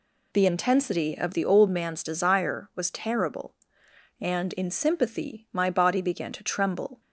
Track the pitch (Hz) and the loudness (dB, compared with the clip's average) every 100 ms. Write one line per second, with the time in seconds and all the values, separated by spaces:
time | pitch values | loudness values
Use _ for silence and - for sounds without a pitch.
0 | _ _ _ 202 190 170 - 262 269 170 | _ _ _ 2 2 2 2 2 2 0
1 | 156 - 175 170 - 202 202 175 170 160 | -2 -2 -4 -2 4 6 6 2 -4 -6
2 | - 160 180 190 165 127 202 - 175 - | -6 -2 2 2 0 -6 -8 -6 -6 -4
3 | 220 233 165 - - _ _ _ _ _ | -4 -2 -2 -4 -12 _ _ _ _ _
4 | _ _ 180 180 185 - 185 - 294 339 | _ _ -4 -2 -2 -4 -2 0 0 2
5 | 220 - 151 - _ 180 185 180 180 185 | 0 -2 -8 -10 _ -2 0 4 2 2
6 | 180 175 110 - - - 196 175 - 254 | -2 -4 -8 -8 -8 -2 -2 -2 -6 -10
7 | _ | _